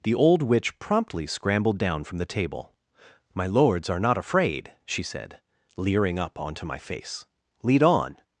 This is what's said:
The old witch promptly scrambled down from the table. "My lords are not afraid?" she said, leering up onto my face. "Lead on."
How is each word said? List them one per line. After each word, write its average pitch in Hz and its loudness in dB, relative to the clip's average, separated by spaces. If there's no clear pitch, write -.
The 110 0
old 160 6
witch 117 0
promptly 202 -2
scrambled 104 0
down 87 -2
from 90 -10
the 87 -2
table. 78 -6
"My 92 -4
lords 101 4
are 92 -2
not 117 2
afraid?" 151 -2
she - -6
said, - -12
leering 95 2
up 85 -4
onto 76 -8
my 67 -8
face. - -12
"Lead 135 4
on." 107 2